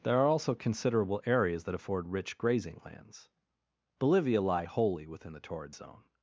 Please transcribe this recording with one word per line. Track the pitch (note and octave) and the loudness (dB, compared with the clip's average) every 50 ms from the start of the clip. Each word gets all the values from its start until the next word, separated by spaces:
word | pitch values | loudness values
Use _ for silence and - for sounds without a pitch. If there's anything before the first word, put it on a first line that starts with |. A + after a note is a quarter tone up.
| - | 2
There | B2 A#2+ | 2 4
are | B2+ C3+ | 4 4
also | D3 D#3 D3+ - - A#2+ | 4 4 2 0 -2 -4
considerable | - - A#2+ G#2+ - - B2+ A#2 A2+ G2+ F#2+ G2+ G2+ - | -2 -2 -2 -2 0 0 2 2 2 2 2 -2 -2 0
areas | A#2+ B2 B2+ G#2 F2 E2+ E2 E2 | 2 2 4 2 2 0 -2 -4
that | F#2 F2+ | -6 -6
afford | F2 - - G2 F#2 E2+ | -6 -4 -4 -4 -4 -4
rich | F2 F#2 F#2+ F#2 - - | -4 -4 -4 -4 -6 -8
grazing | - - A#2 B2 A#2+ A2 E2 - - - | -2 0 0 0 0 -2 -6 -14 -14 -16
lands. | - - - - G#2+ - - - _ _ _ _ _ _ _ _ _ _ _ _ _ _ _ | -16 -18 -18 -20 -20 -20 -20 -20 _ _ _ _ _ _ _ _ _ _ _ _ _ _ _
Bolivia | C3 C#3 F3 F#3+ D#3+ B2+ A2+ G#2+ | 2 4 4 4 4 4 2 4
lie | F#2+ F#2+ F2+ E2+ E2+ | 4 2 2 0 -2
wholly | F2 - A#2+ A2+ G#2 F2+ D#2 D#2 | -2 0 2 2 2 0 -2 -8
within | D#2 D#2+ D#2 - E2+ D#2 | -12 -14 -12 -12 -14 -14
the | D2 | -14
torrid | - - F2 D#2+ D2 D2 | -10 -10 -10 -10 -10 -12
zone. | D2 - - C2 A1+ G#1+ _ _ _ _ | -14 -16 -18 -18 -18 -20 _ _ _ _